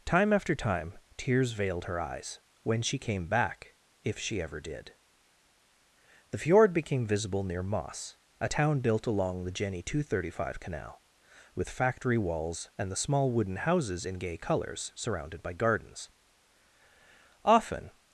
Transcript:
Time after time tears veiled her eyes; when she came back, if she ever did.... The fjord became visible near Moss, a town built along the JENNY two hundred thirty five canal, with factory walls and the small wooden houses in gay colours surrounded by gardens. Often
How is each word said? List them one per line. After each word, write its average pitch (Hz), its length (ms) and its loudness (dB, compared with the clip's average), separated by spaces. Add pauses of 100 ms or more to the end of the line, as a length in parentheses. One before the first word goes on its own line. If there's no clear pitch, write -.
Time 208 280 4
after 190 220 2
time 90 420 -2 (180)
tears 127 380 2
veiled 95 320 -2
her 87 140 -2
eyes; 67 400 -8 (240)
when 113 180 2
she 135 160 -2
came 95 300 -2
back, 107 480 -2 (280)
if 110 140 -2
she 104 240 -4
ever 78 180 -6
did.... 71 360 -10 (1400)
The 110 80 -4
fjord 196 340 8
became 131 320 0
visible 101 380 2
near 90 200 -2
Moss, - 540 -6 (220)
a 110 100 -2
town 147 320 2
built 110 260 2
along 92 380 0
the 90 80 -4
JENNY 95 300 -4
two - 160 -2
hundred 147 120 -2
thirty 85 300 -2
five 67 200 -4
canal, 71 440 -10 (520)
with - 120 -2
factory 127 500 0
walls 82 600 -2
and 95 140 -4
the 92 40 -4
small 139 360 2
wooden 98 240 0
houses 117 500 0
in 92 140 -6
gay 87 180 -6
colours - 560 -4
surrounded 82 480 -6
by 87 120 -6
gardens. 110 560 0 (1400)
Often - 460 4 (220)